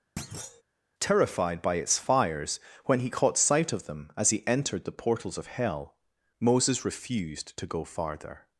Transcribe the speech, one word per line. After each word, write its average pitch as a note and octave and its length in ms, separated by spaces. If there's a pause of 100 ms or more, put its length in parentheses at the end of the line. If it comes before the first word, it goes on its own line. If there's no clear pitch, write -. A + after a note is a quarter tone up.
(1000)
Terrified F#2+ 600
by F2 140
its D#2 240
fires, E2+ 600 (260)
when B2+ 160
he B2+ 80
caught - 300
sight D#3+ 340
of G2 140
them D2+ 300
as G#2 140
he - 180
entered A#2+ 360
the - 80
portals A2 460
of E2 100
hell, D#2+ 480 (440)
Moses B2 460
refused F2+ 720
to F#2 80
go D#2+ 180
farther. D#2 640 (120)